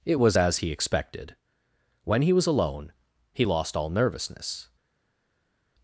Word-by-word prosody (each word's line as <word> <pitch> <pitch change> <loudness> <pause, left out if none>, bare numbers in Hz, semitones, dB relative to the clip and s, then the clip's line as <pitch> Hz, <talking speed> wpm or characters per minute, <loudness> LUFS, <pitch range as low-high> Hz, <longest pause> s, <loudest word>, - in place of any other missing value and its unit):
It 165 -3 0
was 115 -5 +5
as 90 -2 +3
he 85 - -4
expected. 75 - -4 0.7
When - - +1
he 175 +5 +4
was 185 -2 +3
alone 80 - -1 0.4
he - - +1
lost 80 -1 -2
all 75 +1 -3
nervousness. 115 +6 -3
95 Hz, 135 wpm, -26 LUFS, -, 0.7 s, was